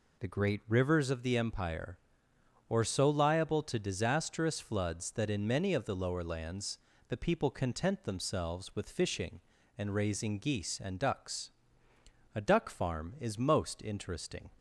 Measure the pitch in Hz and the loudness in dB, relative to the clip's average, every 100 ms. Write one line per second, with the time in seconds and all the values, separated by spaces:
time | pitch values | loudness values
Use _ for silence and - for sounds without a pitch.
0 | _ _ 98 - 101 104 - 113 131 160 | _ _ -6 0 2 0 4 4 6 4
1 | 131 127 127 120 113 107 87 82 87 90 | 4 0 2 2 2 0 -2 -2 -6 -12
2 | _ _ _ _ _ _ _ 113 110 - | _ _ _ _ _ _ _ 2 2 4
3 | 139 147 147 160 156 156 - 117 101 95 | 4 6 4 4 2 0 0 -4 -2 0
4 | 113 151 - - 160 - - 104 90 82 | 2 2 -2 -2 -2 -2 -4 0 0 -2
5 | - - 107 104 104 131 196 160 104 92 | -6 -2 0 0 2 2 2 0 -2 -2
6 | 92 90 85 82 80 95 - - _ _ | 0 -2 -2 -4 -4 -6 -8 -10 _ _
7 | _ 123 - 170 139 - 127 - 180 196 | _ -4 -2 0 -2 0 -2 0 -2 -2
8 | - 92 - 98 85 87 - - - - | -4 -4 -4 -2 -2 -4 -6 -8 -6 -2
9 | 180 - 87 90 _ _ _ - 104 101 | -2 -2 -6 -10 _ _ _ -6 -2 0
10 | 104 101 110 101 147 127 - - 98 92 | 0 0 -2 -2 -2 -2 -4 -6 -6 0
11 | 127 - - - - _ _ _ _ _ | 0 -2 -6 -10 -10 _ _ _ _ _
12 | - _ - 110 101 214 - - 90 80 | -20 _ -10 -4 4 4 4 -2 -2 -2
13 | 82 139 120 104 135 147 - - - 101 | -6 -6 -6 0 4 4 2 -8 -8 -6
14 | - 82 - - - - | -6 -8 -8 -12 -14 -20